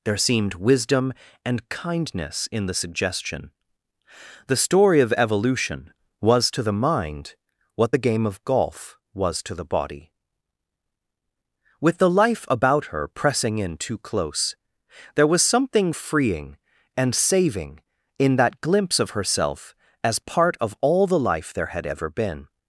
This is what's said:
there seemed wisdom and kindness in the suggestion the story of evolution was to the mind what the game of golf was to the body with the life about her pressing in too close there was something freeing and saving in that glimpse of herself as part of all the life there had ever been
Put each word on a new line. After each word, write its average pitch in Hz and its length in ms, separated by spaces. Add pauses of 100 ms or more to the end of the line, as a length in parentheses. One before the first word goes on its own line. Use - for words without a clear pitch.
there 104 140
seemed 104 380
wisdom 127 580 (320)
and 123 240
kindness 165 800
in 107 140
the 92 80
suggestion 87 760 (960)
the 131 80
story 185 440
of 117 160
evolution 107 760 (280)
was 113 300
to - 120
the 104 100
mind 101 600 (400)
what 113 180
the 135 140
game 113 220
of 98 180
golf 98 520 (160)
was 92 300
to - 120
the 85 100
body 76 480 (1700)
with 165 200
the 185 120
life 214 380
about 135 380
her 76 220
pressing 120 500
in 87 180
too 107 220
close - 580 (580)
there 147 120
was 165 160
something 233 500
freeing 87 640 (420)
and 127 200
saving 101 640 (360)
in 135 200
that 120 240
glimpse 185 400
of 104 100
herself 76 640 (300)
as 113 160
part 170 400
of 107 180
all 175 260
the 180 140
life 87 340
there 87 220
had 85 100
ever 76 240
been 80 380 (220)